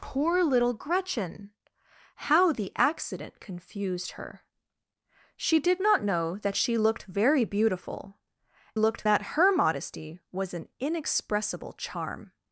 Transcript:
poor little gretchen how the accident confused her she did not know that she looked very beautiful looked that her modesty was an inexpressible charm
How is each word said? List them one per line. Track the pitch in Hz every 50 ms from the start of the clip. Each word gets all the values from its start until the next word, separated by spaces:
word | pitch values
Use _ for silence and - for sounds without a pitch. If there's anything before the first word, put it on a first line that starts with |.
poor | - - - 262 294 330 349 359 359
little | 294 262 240 240 240 240
gretchen | 220 - 285 339 381 370 - - 240 190 165 - - 202 202 _ _ _ _ _ _ _ _ _ _ - _ _
how | - - - 294 339 370 349
the | 285 - 202 190 _
accident | - 233 285 330 - - - - - - 101 _ _
confused | - - 180 175 _ - - 196 202 190 180 180 - -
her | - - - - - - _ _ _ _ _ _ _ _ _ _ _ _ _ _ _ _ _ _ _
she | - - - 320 320
did | - 349 359 359
not | 381 427 427 294
know | 190 202 185 170 165 165 180 208
that | - 202 196
she | - - - 233
looked | 226 214 220 220 - -
very | - 165 196 208 262 311 277 233
beautiful | - 202 202 220 220 190 180 - - - - - 196 - _ _ _ _ _ _ _ _ _ _ _ _
looked | 214 214 220 220 - -
that | 214 214 214 208 - -
her | 294 349 392 392
modesty | 311 175 156 - 139 - - - 165 156 156 160 - _ _
was | - 185 196 180 -
an | 165 - - _ _
inexpressible | 247 302 330 330 302 - - - - - 214 208 202 - - 165 - - -
charm | - - - - 175 165 131 - - - 190 _ _ _ _